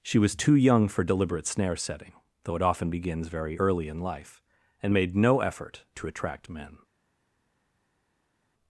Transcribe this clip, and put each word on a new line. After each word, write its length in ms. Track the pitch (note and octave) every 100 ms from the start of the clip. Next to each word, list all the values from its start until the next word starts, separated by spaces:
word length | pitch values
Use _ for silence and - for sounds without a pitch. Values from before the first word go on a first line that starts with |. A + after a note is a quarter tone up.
She 160 | - A#2+
was 180 | G#2
too 200 | - -
young 320 | C#3+ C3 A#2 G#2
for 160 | -
deliberate 440 | F2+ F#2+ F2+ D#2+ -
snare 280 | - F#2+
setting 380 | - - D#2+ - - _ _
though 120 | -
it 60 | E2+
often 280 | F2+ F2 F2
begins 380 | F2 F2 E2 D#2+
very 320 | E2 D#2 D#2+
early 320 | G2 F2+ D2+
in 120 | D#2
life 400 | F#2 D2 D2 - _ _ _ _
and 140 | G#2
made 220 | G2+ F#2 F#2+
no 240 | A#2 C3
effort 440 | G2 - - - _ -
to 120 | D#2+
attract 420 | - E2+ C2 -
men. 280 | D#2 D2 D#2 _ _ _ _ _ _ _ _ _ _ _ _ _ _ _ _ _ _